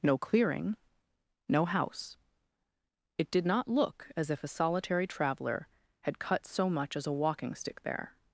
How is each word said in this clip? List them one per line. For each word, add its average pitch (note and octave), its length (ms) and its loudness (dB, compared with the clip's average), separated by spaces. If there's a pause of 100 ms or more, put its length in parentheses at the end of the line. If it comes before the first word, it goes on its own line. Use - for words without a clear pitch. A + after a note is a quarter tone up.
No C#3 140 4
clearing, G3 600 2 (720)
no D3+ 180 4
house. - 500 -4 (1000)
It D#3+ 140 -2
did F3+ 140 2
not G3+ 220 2
look - 480 0
as D#3 140 -2
if D3 140 -2
a D3+ 40 -8
solitary F3+ 580 0
traveler C3 640 -2 (340)
had - 180 -4
cut - 260 -2
so F#3+ 240 0
much C#3+ 260 -2
as D3 100 -4
a D3+ 60 -2
walking D3 420 -2
stick - 280 -10
there. - 320 -6 (200)